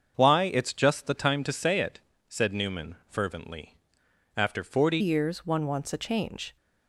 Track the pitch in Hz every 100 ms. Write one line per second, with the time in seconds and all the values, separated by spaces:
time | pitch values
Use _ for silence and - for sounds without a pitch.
0 | _ - 131 156 185 123 - - 135 -
1 | - 143 143 143 135 - 160 190 95 -
2 | _ _ _ - 110 101 101 90 78 87
3 | _ - 98 85 85 82 - _ _ _
4 | _ _ _ - 104 - 90 131 156 165
5 | 190 156 151 175 170 160 147 143 143 151
6 | - 226 160 - - _ _ _